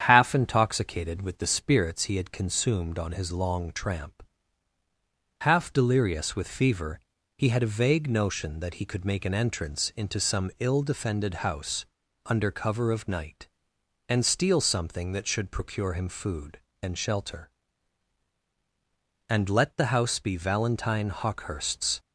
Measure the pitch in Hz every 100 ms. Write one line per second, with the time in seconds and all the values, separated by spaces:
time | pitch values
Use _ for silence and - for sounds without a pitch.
0 | - 123 123 139 120 113 110 - 104 -
1 | 82 85 95 - - - - 135 82 -
2 | - 98 90 - 92 - - 101 85 82
3 | 82 87 87 87 92 90 85 - 110 85
4 | 73 - - _ _ _ _ _ _ _
5 | _ _ _ _ 151 170 - 139 123 127
6 | 107 78 - - 87 - 131 98 78 -
7 | _ _ _ _ 135 123 117 104 123 160
8 | 147 110 101 - 78 78 87 - 101 95
9 | 92 98 95 98 117 - 78 73 - -
10 | 101 104 - 101 92 - 123 139 143 139
11 | 113 104 101 90 101 76 - - - _
12 | _ _ - 113 101 - 113 107 117 113
13 | - 90 78 _ - _ _ _ _ _
14 | - 123 117 - 185 175 - 98 85 -
15 | 90 95 - - 98 - - - 95 90
16 | 90 - 104 82 71 - _ _ 95 87
17 | - 101 - 78 - _ _ _ _ _
18 | _ _ _ _ _ _ _ _ _ _
19 | _ _ - 110 95 104 143 - 127 123
20 | 120 - 107 90 92 101 117 117 117 107
21 | 104 95 110 - - 76 - - - -
22 | _